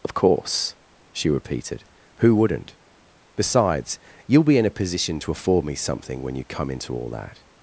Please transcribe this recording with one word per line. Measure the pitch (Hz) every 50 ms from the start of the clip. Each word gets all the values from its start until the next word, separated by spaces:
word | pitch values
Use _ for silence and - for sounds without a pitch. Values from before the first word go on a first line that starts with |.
| -
"Of | - -
course!" | - - 92 87 - - - - - - - - _ _ _ _ _ _ _
she | _ - - 78
repeated. | 73 65 - - 71 60 - - 64 - - _ _ _ _ _ _
"Who | - 117 117 113
wouldn't? | 107 110 104 80 58 - - - _ _ _ _ _ _ _ _ _ _ _ _
Besides, | - 104 - - 127 107 92 80 69 60 - - - _ - - - -
you'll | - 117 151 160
be | 147 143
in | 123 110
a | 101
position | - - 101 90 87 85 - - 82 76
to | - -
afford | 78 - - 95 92 87 71
me | 73 69
something | - - - 69 57 - - 64 65 65
when | 65 65
you | 65 65
come | _ - - 76 67
into | 65 62 - - 64
all | 60 60 58
that." | 58 55 50 50 - - _ _ _ _